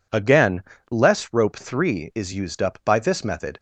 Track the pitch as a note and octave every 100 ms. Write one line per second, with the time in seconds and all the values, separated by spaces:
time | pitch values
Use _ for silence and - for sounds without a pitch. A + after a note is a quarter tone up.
0 | _ A2 G#2 D3 A2 F#2 - - _ A#2
1 | C#3+ G#3 - A#2 G#2+ - - B2+ F3 F#2+
2 | D#2 A2+ F#2 F#2+ F2+ - F#2+ - - A2
3 | A2+ - A2 D#2+ D2 -